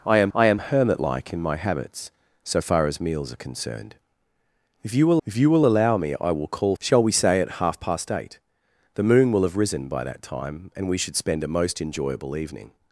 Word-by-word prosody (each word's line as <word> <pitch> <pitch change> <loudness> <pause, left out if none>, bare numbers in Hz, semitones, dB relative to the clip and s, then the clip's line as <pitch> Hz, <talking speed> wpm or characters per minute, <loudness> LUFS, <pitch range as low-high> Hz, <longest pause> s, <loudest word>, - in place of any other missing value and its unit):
I 110 0 +5
am 100 -1 +4
I 115 0 +5
am 105 -1 +5
hermit 135 -1 +1
like 65 -3 -4
in 85 - -5
my 75 -2 -2
habits 80 - -6 0.3
so - - 0
far 80 -3 +1
as 75 +1 -5
meals 80 -4 -5
are - - -15
concerned. 65 - -9 0.9
If - - -9
you 150 +5 +4
will 165 -2 +4
if 105 - -9
you 140 +6 +5
will 160 -2 +6
allow 110 0 +4
me 75 -5 -4
I 85 - 0
will 75 -1 -3
call 100 -2 -1
shall 125 -3 +4
we 110 - +2
say 90 -2 +4
at - - -5
half - - -1
past - - -5
eight? - - -7 0.6
The 100 - -2
moon 120 +2 +6
will 100 -2 +3
have 90 +1 -2
risen 100 -11 -1
by 65 -3 -5
that 65 - -11
time, 75 +8 -10
and 95 -1 -6
we 90 0 -1
should - - -3
spend 80 -1 -1
a - - -3
most 85 +3 -2
enjoyable 70 -3 -6
evening." 80 0 -10
90 Hz, 230 wpm, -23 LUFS, 75-110 Hz, 0.9 s, will